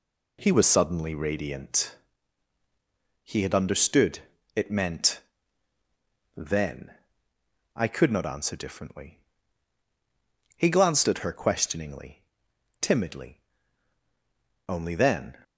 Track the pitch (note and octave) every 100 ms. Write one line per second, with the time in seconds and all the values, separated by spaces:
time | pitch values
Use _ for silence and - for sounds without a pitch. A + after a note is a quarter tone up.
0 | _ _ _ _ G#3 D3+ - F#2+ E2 F2
1 | D#2+ D2+ D2+ D2+ D2 C2+ C2 - - -
2 | _ _ _ _ _ _ _ _ _ _
3 | _ _ - A2 F#2+ G2 F#2+ G2 - D3
4 | F#2+ - - _ _ - - G#2 F#2 D#2+
5 | - - _ _ _ _ _ _ _ _
6 | _ _ _ - D#2+ G2+ F#2 B1+ - -
7 | _ _ _ _ _ _ _ - A#2 -
8 | D#3 G#2 D#2 C#2 - - C2+ - D2+ -
9 | C#2+ _ _ _ _ _ _ _ _ _
10 | _ _ _ _ _ _ E3+ F3 F3+ D3+
11 | - F#2 F2+ - - G2 - E2 D2+ C#2
12 | - - _ _ _ _ _ _ - C#3+
13 | E2+ C2+ B1+ - _ _ _ _ _ _
14 | _ _ _ _ _ _ - F2 E2 E2+
15 | C3+ F2 B1 - _